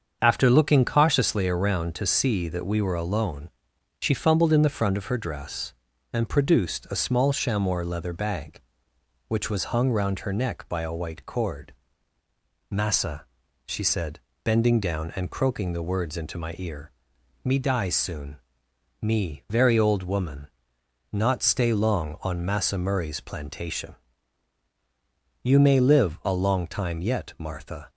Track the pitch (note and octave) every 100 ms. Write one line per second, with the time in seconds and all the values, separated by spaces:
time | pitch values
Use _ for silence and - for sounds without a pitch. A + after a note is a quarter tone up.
0 | _ _ A#2+ - B2+ B2+ D3+ C#3+ B2 D3
1 | D#3 - - G#2 F#2 F2+ G2+ F#2 E2 D#2+
2 | G2 - C3+ G2+ E2+ F2 F#2 G#2+ G2 F2
3 | E2+ G#2 G2+ D2 D2 _ _ _ _ _
4 | - A2+ D#3+ D#3+ E3 D#3 D3+ - G#2 G2
5 | - B2 E2+ D2 D2 - - _ _ _
6 | _ A#2 A#2 - C#3 C3+ F2+ - - G2
7 | - B2 C#3 C3+ - G#2+ F#2+ F2+ F2 E2+
8 | F2 E2 G#2+ F2 D2 - _ _ _ _
9 | _ _ _ A2 - G2+ - A#2+ C3 A2+
10 | G2 F#2+ G#2 G2 B2+ - - E2+ E2 E2
11 | E2+ D#2+ - - G#2+ C#2+ D2+ - _ _
12 | _ _ _ _ _ _ _ G2+ G#2+ -
13 | E2+ D2 - _ _ _ - - G2+ F#2
14 | D#2 - _ _ - A2+ A#2+ A#2+ F#2 D#2
15 | D#2+ - F#2 - C3+ B2 F#2 E2+ E2 F#2
16 | E2 E2 D#2+ D2+ D#2+ - F2+ D2 D2 _
17 | _ _ _ _ B2+ C3+ C3+ B2+ F#2+ -
18 | - D#2 C#2+ D2 _ _ _ _ _ _
19 | A2 A2+ F2+ D2 _ A2+ B2+ A2+ G#2+ G#2
20 | F2+ G2 E2+ C#2+ C#2+ _ _ _ _ _
21 | _ G2+ A2+ C3 - - A#2+ G#2+ A2 G2
22 | D#2 D2+ F#2 F2 F2 G#2 - F#2+ F#2 G2
23 | D#2 D#2 - D#2+ D2 - E2+ - E2 E2+
24 | _ _ _ _ _ _ _ _ _ _
25 | _ _ _ _ B2 C#3 C#3+ C3+ B2+ D3
26 | F#2+ D#2+ G2+ F#2 F#2+ F#2+ F2 - F2+ E2
27 | F#2+ B2 - - D#2 C#2+ - D#2 D2